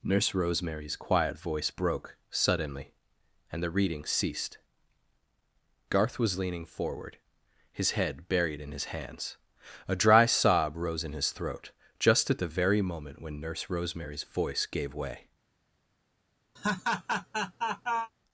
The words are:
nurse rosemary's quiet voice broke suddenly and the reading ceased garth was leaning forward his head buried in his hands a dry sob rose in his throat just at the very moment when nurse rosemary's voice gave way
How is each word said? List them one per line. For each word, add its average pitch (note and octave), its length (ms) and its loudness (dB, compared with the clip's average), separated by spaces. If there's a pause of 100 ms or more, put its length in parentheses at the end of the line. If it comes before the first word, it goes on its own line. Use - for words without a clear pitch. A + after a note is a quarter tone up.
nurse G2+ 300 2
rosemary's E2+ 600 -2
quiet D#2+ 420 0
voice D#2 320 -4
broke E2+ 480 -2 (140)
suddenly D#2 640 -2 (580)
and E2+ 100 -4
the E2+ 80 0
reading E2 360 0
ceased - 500 -2 (1300)
garth G2+ 280 2
was F#2+ 200 0
leaning F2 260 -4
forward - 540 -6 (520)
his - 220 0
head E2 340 -2
buried E2 360 0
in D2 100 -8
his D2 140 -6
hands - 500 -8 (540)
a F#2+ 60 2
dry A2 280 10
sob E2 540 4
rose E2 260 -2
in D2+ 80 -6
his D2+ 200 -2
throat C#2+ 400 -6 (260)
just - 320 4
at - 80 2
the F2 100 0
very F#2 340 4
moment D#2+ 440 -4
when D2+ 160 -6
nurse E2 320 -6
rosemary's E2 500 -4
voice - 460 -2
gave C#2+ 260 -4
way C#2 360 -6 (3000)